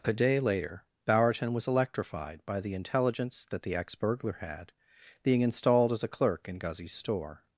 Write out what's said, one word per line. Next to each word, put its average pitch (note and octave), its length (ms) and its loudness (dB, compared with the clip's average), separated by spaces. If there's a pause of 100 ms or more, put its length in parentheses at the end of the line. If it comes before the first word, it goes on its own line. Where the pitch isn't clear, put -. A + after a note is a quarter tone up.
A A2+ 100 0
day B2+ 260 2
later, G2 460 -2 (200)
Bowerton A#2 480 4
was A#2 140 -2
electrified F#2 760 -2
by G2+ 160 -4
the G2 120 -6
intelligence B2 760 -2
that F#2 140 -6
the F2+ 120 -4
ex E2+ 200 -4
burglar A2 440 -2
had E2 320 -10 (520)
being B2+ 180 4
installed B2 500 4
as A#2 120 -2
a - 40 -4
clerk G2+ 400 -2
in F#2 100 -8
Guzzy's E2+ 360 -8
store. D#2 500 -6 (140)